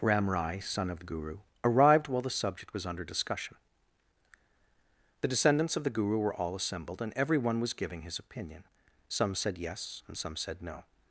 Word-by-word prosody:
Ram 105 Hz, -3 st, +4 dB
Rai, 85 Hz, 0 st, -1 dB
son 95 Hz, -1 st, -2 dB
of 90 Hz, -, -7 dB
the 90 Hz, -, -16 dB
Guru, 80 Hz, -2 st, -7 dB, 0.3 s
arrived 145 Hz, +6 st, +8 dB
while 125 Hz, -2 st, 0 dB
the 130 Hz, -, -4 dB
subject 100 Hz, -6 st, -3 dB
was 105 Hz, -3 st, -5 dB
under 90 Hz, 0 st, -5 dB
discussion. 80 Hz, -, -3 dB, 1.7 s
The -, -, +2 dB
descendants 150 Hz, +5 st, +5 dB
of -, -, -3 dB
the 140 Hz, -, 0 dB
Guru 110 Hz, 0 st, +1 dB
were 105 Hz, -1 st, 0 dB
all 90 Hz, 0 st, -3 dB
assembled, 90 Hz, -1 st, -4 dB
and 110 Hz, -2 st, -4 dB
every 140 Hz, +5 st, +3 dB
one 120 Hz, -4 st, +1 dB
was 120 Hz, 0 st, 0 dB
giving 85 Hz, -2 st, -6 dB
his 80 Hz, 0 st, -5 dB
opinion. -, -, -12 dB, 0.4 s
Some 100 Hz, -2 st, 0 dB
said 100 Hz, -1 st, -1 dB
'Yes', 85 Hz, -1 st, -7 dB
and -, -, -11 dB
some 80 Hz, -, -5 dB
said 75 Hz, -, -5 dB
'No'. -, -, -11 dB
105 Hz, 190 wpm, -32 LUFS, 90-120 Hz, 1.7 s, arrived